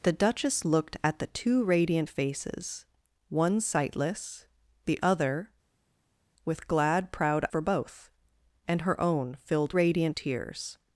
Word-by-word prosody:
The 180 - +4
duchess 235 - +2
looked 160 0 +1
at 155 0 +1
the - - -4
two 245 +1 +1
radiant 170 -4 +3
faces; 135 - -5 0.4
one 170 +7 +2
sightless; 160 -3 -2 0.4
the - - +1
other, 170 +1 +1 1.0
with 160 -1 -4
glad 165 +3 +2
proud 150 -2 +1
for 160 - -2
both; 195 +5 -3 0.6
and 170 0 +1
her 185 +2 0
own 145 -7 0
filled 150 +4 -1
radiant 170 -3 +3
tears. 130 -5 -5
165 Hz, 125 wpm, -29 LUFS, 150-180 Hz, 1.0 s, The